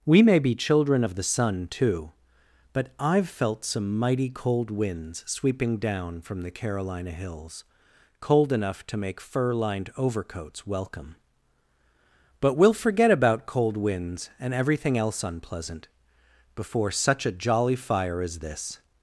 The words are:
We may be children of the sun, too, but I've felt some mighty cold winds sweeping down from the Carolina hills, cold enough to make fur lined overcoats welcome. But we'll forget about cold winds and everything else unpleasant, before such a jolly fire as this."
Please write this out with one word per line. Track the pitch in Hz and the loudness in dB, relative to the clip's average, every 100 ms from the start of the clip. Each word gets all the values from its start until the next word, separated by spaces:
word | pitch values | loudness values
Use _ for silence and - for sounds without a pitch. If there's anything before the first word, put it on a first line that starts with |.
We | - 175 | 8 8
may | 226 175 | 8 6
be | 135 | 4
children | 117 - 151 143 135 | 0 2 4 4 2
of | 113 | 2
the | 92 | -2
sun, | - - 117 92 90 | -4 0 0 0 -6
too, | - 123 85 78 _ _ _ _ _ _ | 0 0 0 -8 _ _ _ _ _ _
but | 135 131 - | -6 -6 -4
I've | 147 190 175 | 2 2 0
felt | - 120 110 | -2 -2 -2
some | - 117 101 107 | -4 -4 -2 0
mighty | 123 127 131 | 0 0 -2
cold | 127 127 120 113 | -4 -2 -2 -2
winds | 104 104 85 80 82 - | -2 -2 -4 -10 -12 -10
sweeping | - 135 127 120 113 | -2 0 0 -2 0
down | 110 95 87 85 | -2 -4 -6 -10
from | - 95 | -8 -8
the | 90 | -8
Carolina | - 113 98 95 90 90 | -8 -6 -4 -6 -6 -8
hills, | 82 92 80 80 - - _ _ _ _ _ | -8 -10 -10 -14 -16 -20 _ _ _ _ _
cold | - 147 143 | 4 4 6
enough | 123 98 95 - | 2 -2 -6 -8
to | 107 | -6
make | 95 92 | -6 -8
fur | - - 123 | -8 -2 -2
lined | 120 107 98 92 - | 0 -2 -4 -8 -4
overcoats | 131 110 - 92 78 - | -2 -2 -6 -12 -12 -14
welcome. | 98 95 95 - 76 80 _ _ _ _ _ _ _ _ _ _ _ _ | -6 -6 -6 -10 -14 -18 _ _ _ _ _ _ _ _ _ _ _ _
But | 139 | 0
we'll | 135 202 | 6 6
forget | 220 233 202 226 | 6 0 4 4
about | 170 123 113 | 6 4 2
cold | - 131 113 | -2 0 0
winds | 107 104 92 87 87 - _ | 0 0 0 -4 -8 -12 _
and | 127 | -6
everything | 127 131 151 151 123 | -2 0 0 0 0
else | 110 - | 0 -2
unpleasant, | 98 82 - 85 - 80 - _ _ _ _ _ _ | -6 -8 -10 -10 -8 -12 -16 _ _ _ _ _ _
before | - 104 120 101 | -12 -4 -2 0
such | - - 139 | 0 0 0
a | 127 | -2
jolly | 92 120 113 123 | -4 0 2 2
fire | 127 - 101 92 87 | -2 0 0 0 -2
as | 90 82 | -4 -6
this." | 78 76 - - _ _ | -10 -10 -12 -14 _ _